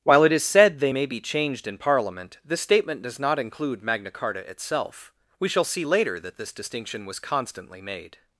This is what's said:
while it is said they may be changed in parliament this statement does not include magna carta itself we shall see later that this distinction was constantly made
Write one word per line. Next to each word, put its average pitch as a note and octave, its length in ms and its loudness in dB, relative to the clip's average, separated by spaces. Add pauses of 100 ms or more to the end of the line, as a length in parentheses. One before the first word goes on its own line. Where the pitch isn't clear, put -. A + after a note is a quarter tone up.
while D3 200 8
it D#3 80 6
is D#3+ 120 2
said G3 360 6
they C#3 140 2
may C3+ 160 -2
be B2 140 -8
changed D3 460 -4
in G2+ 100 -8
parliament G2 680 -2
this D#3+ 160 -4
statement D#3+ 420 2
does B2 160 -12
not C#3+ 200 0
include B2 440 -6
magna G#2+ 300 -4
carta G2 360 -6
itself - 640 -8 (280)
we F#3+ 80 -2
shall F#3 160 0
see F3 200 -4
later D3 380 0
that F2+ 160 -12
this G#2+ 160 -10
distinction A2 540 -10
was G2 140 -10
constantly - 600 -6
made F#2+ 380 -12 (220)